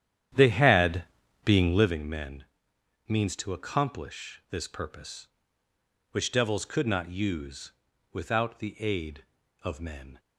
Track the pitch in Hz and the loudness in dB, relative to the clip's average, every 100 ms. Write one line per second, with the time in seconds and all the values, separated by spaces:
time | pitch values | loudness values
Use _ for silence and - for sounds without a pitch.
0 | _ _ _ - 131 101 139 95 87 87 | _ _ _ 6 6 8 6 6 4 0
1 | - _ _ _ - 98 87 90 107 80 | -8 _ _ _ 4 4 6 4 2 2
2 | 76 78 71 69 - _ _ _ _ _ | -6 -8 -8 -14 -18 _ _ _ _ _
3 | - 110 101 - 104 85 - 143 143 - | -2 0 0 -2 -8 -8 -2 -2 -2 -4
4 | 67 - - - _ 90 - - 80 - | -12 -14 -18 -20 _ -8 -8 -10 -12 -12
5 | - - - _ _ _ _ _ _ _ | -16 -16 -20 _ _ _ _ _ _ _
6 | _ 107 - 123 110 104 - - 127 95 | _ -4 0 0 0 -2 -2 -2 0 -2
7 | 85 92 104 82 71 69 - _ _ _ | -2 -4 -2 -2 -8 -14 -18 _ _ _
8 | _ 98 92 113 117 - 107 - 110 95 | _ -10 -2 -2 -2 -6 -10 -6 -4 -2
9 | 78 71 _ _ _ _ 95 78 80 71 | -6 -12 _ _ _ _ -8 -8 -10 -10
10 | 67 67 _ | -16 -20 _